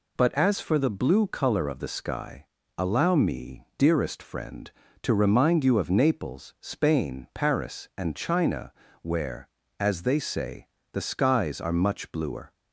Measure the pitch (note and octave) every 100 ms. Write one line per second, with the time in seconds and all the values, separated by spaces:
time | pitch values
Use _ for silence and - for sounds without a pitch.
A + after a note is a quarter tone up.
0 | _ - B2 - F3+ G3+ - D3+ C3 G2
1 | B2+ G#3 G#3 - C3+ G2+ D2 C2+ C#2+ -
2 | - B1 G#1+ B1 - _ _ - F#2 A2+
3 | E3+ F3 F#2+ B1+ B1+ B1+ - - C#3+ D#3
4 | F2 - - B1+ A1+ A#1+ A#1+ _ _ _
5 | - G#2 G2+ A2 D3 E3+ C3 A#2 D#2+ G2
6 | D3+ D#3 C#2+ C2 - _ - - D3 D3+
7 | D2+ C2 B1 - D3 A2+ A#1+ - - -
8 | F2 D2+ - F3 D#3+ C#2+ B1+ _ - _
9 | E2 E2 C#2 A#1+ - _ _ _ G#2 F2+
10 | F#2+ D3 - - B1+ B1+ - _ _ G2
11 | - - C3 B2+ E2 C#2 E2+ E2+ G2 G2
12 | - E2 D2+ A1+ - _ _